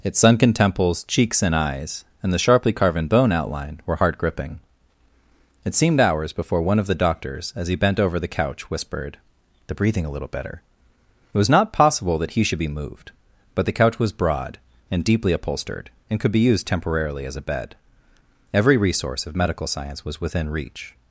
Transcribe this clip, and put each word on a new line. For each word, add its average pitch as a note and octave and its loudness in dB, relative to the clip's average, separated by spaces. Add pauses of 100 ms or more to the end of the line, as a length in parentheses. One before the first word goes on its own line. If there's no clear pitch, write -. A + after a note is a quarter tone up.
Its G2 -2
sunken A#2 6
temples, F#2+ 2
cheeks - 0
and E2 2
eyes, D2 -4 (180)
and F#2 0
the F2 2
sharply B2 4
carven E2 2
bone A#2 4
outline D2 -4
were E2 -2
heart F2 0
gripping. D#2 -4 (1040)
It F#2+ -4
seemed D#3 2
hours D#2+ 2
before E2+ -2
one G2+ 2
of G2 -2
the G2 2
doctors D#2+ -4
as F2 -6
he F2+ 0
bent G2 0
over F2+ 0
the E2 -4
couch - -6
whispered, C#2+ -8 (480)
"The - -6
breathing G2+ 0
a D2+ -6
little C#2 -8
better" - -10 (680)
It - 0
was G#2 4
not G3 4
possible G2 2
that D#2 -2
he A2+ 0
should F#2+ -2
be D#2+ -2
moved, D2 -10 (420)
but F#2 0
the - -4
couch A2+ 2
was A2+ 0
broad D2 -2 (320)
and F2+ -2
deeply A2 2
upholstered C#2+ -6 (180)
and G#2+ -2
could A2 0
be A2 2
used A2+ 4
temporarily D#2 -4
as C2+ -10
a C#2 -8
bed. C2+ -8 (800)
Every A#2+ 4
resource E2+ -2
of D2+ -14
medical D#2+ -2
science C#2+ -8
was D2+ -8
within D#2+ -2
reach. - -10 (140)